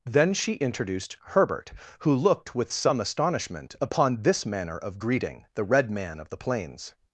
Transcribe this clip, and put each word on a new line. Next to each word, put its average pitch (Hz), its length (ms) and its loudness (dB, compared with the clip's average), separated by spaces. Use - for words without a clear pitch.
Then 147 280 4
she 220 220 -2
introduced 113 640 -4
Herbert, - 500 2
who 147 160 4
looked 165 400 2
with 120 160 -2
some 131 280 2
astonishment 107 800 -4
upon 127 440 0
this 185 240 2
manner 98 320 -4
of 98 200 -10
greeting 101 480 -2
the 110 80 -2
red 120 260 2
man 90 300 -6
of 78 100 -14
the - 80 -10
plains. 104 560 -6